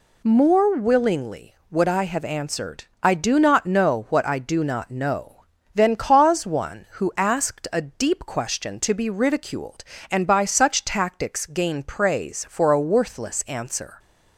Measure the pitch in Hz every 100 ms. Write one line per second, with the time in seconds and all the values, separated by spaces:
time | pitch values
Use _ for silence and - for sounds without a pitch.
0 | _ _ 226 233 302 370 403 349 214 247
1 | 240 160 117 87 82 _ _ 160 175 185
2 | 185 165 139 151 143 - 95 73 - _
3 | 180 180 190 285 302 277 180 190 180 117
4 | 107 151 135 139 123 165 147 120 - 127
5 | 143 107 - _ _ _ _ 202 220 220
6 | - 277 311 339 190 151 85 101 - -
7 | 190 - 202 254 - - - 170 143 _
8 | 285 - - - 117 - 110 98 - 202
9 | 226 190 269 294 - 107 73 - - -
10 | - 190 180 196 202 - 269 - - 214
11 | 185 _ - - - 151 175 147 - -
12 | 202 139 80 - - - 160 147 151 226
13 | 233 - 107 - - 127 120 - - -
14 | _ _ _